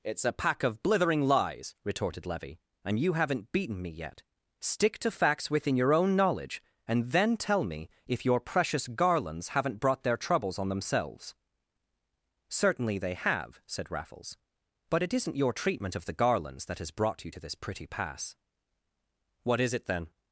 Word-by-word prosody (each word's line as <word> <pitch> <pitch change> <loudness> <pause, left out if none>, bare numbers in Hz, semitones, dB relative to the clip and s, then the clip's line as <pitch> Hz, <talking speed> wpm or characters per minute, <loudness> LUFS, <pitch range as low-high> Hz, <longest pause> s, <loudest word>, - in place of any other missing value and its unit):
"It's - - -3
a - - +2
pack - - 0
of 110 0 0
blithering 170 -9 +4
lies," 140 - +2
retorted - - -4
Levy, - - -7 0.2
"and 105 +3 0
you 180 +6 +3
haven't 140 - 0
beaten 145 - -1
me 90 - -6
yet. 80 0 -11 0.4
Stick 215 +1 +2
to 230 - 0
facts 150 -5 +2
within 145 -2 +2
your 130 +3 +5
own 185 +5 +5
knowledge, 190 -3 +2 0.3
and 120 +1 0
then 210 - +5
tell 205 -2 +2
me 80 -3 -7 0.2
if 125 0 -3
your 125 -1 +5
precious 155 -3 +1
Garlands 125 - +1
haven't 135 -6 -1
brought 135 +1 +2
their 120 -2 +2
troubles 95 -5 0
on 95 -1 -2
themselves?" 95 0 -3 1.1
"Certainly 115 -5 +2
they 90 -1 -3
have," 90 - -1
said - - -6
Raffles. - - -9 0.5
"But 165 +2 +2
it 180 - -3
isn't 210 - -1
your 135 -4 +3
treatment 105 - -2
of 85 - -7
the - - -7
Garlands 100 - +1
that - - -7
has - - -6
brought 110 +1 -1
you 85 - -9
to - - -14
this - - -7
pretty - - -9
pass." - - -6 1.1
"What 120 0 +2
is 125 -1 +2
it, 120 - -3
then?" 85 -4 -3
125 Hz, 175 wpm, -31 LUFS, 100-165 Hz, 1.1 s, your